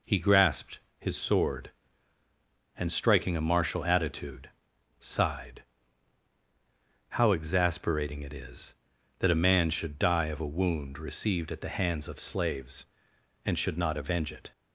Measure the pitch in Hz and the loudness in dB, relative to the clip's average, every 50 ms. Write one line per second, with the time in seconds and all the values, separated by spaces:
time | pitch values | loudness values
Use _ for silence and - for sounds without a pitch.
0 | _ - 107 87 82 101 101 98 95 82 71 - - - - - _ _ _ _ | _ 2 0 2 4 6 8 8 8 6 4 -2 -10 -12 -16 -18 _ _ _ _
1 | - 98 87 - - - 107 95 85 73 67 64 - - _ _ _ _ _ _ | -2 -2 -2 -2 0 2 4 4 4 2 -2 -6 -10 -16 _ _ _ _ _ _
2 | _ _ _ _ _ _ _ _ _ _ _ _ _ _ _ - 90 85 - - | _ _ _ _ _ _ _ _ _ _ _ _ _ _ _ -4 -2 -2 -2 0
3 | - 117 104 92 - 92 85 80 78 80 85 87 82 - - 85 71 87 90 90 | 4 4 4 4 2 0 -2 0 2 2 2 2 2 0 -2 -4 0 2 2 2
4 | 82 76 - - - 71 - - - - _ _ _ _ _ _ _ _ _ _ | 2 -2 -4 -8 -10 -10 -10 -12 -18 -20 _ _ _ _ _ _ _ _ _ _
5 | - - - - 95 82 87 - - - - - - _ _ _ _ _ _ _ | -12 -6 0 0 0 0 0 -8 -12 -16 -18 -20 -20 _ _ _ _ _ _ _
6 | _ _ _ _ _ _ _ _ _ _ _ _ _ _ _ _ _ _ _ _ | _ _ _ _ _ _ _ _ _ _ _ _ _ _ _ _ _ _ _ _
7 | _ _ - - 120 110 95 82 78 78 90 90 90 87 82 - - 85 78 76 | _ _ 0 2 4 4 4 2 0 0 2 4 4 4 2 0 -2 -2 0 0
8 | 73 71 71 73 71 69 71 67 67 - - - - - - _ _ _ _ _ | -2 -4 -4 -8 -8 -8 -10 -10 -12 -12 -12 -12 -14 -14 -14 _ _ _ _ _
9 | _ _ _ _ - 90 82 80 85 92 95 90 85 80 78 - - 78 73 - | _ _ _ _ 2 4 4 6 6 4 6 4 4 2 0 -2 -4 -6 -2 0
10 | 98 90 87 85 80 78 76 71 78 73 73 87 95 87 85 78 71 69 69 73 | 2 2 2 2 0 -2 -2 -4 -4 -4 0 0 0 2 0 -2 -4 -8 -10 -8
11 | 78 76 - - - 110 95 87 80 76 80 - - 82 - - 95 87 85 78 | -8 -6 -6 -2 -2 0 0 0 -2 -4 -6 -6 -6 -6 -4 -2 0 0 0 -2
12 | 73 - 78 - - - - 98 87 82 73 67 64 62 - - - _ _ _ | -4 -8 -8 -8 -8 -6 -2 -2 0 0 -2 -4 -8 -8 -10 -10 -10 _ _ _
13 | _ _ _ _ _ _ _ _ _ 107 92 - - 95 82 85 87 80 76 73 | _ _ _ _ _ _ _ _ _ -2 -2 0 -2 -4 -2 -2 -2 -2 -2 -4
14 | 73 - 87 85 76 - - - _ - _ _ _ _ | -4 -2 -2 -2 -2 -4 -8 -14 _ -20 _ _ _ _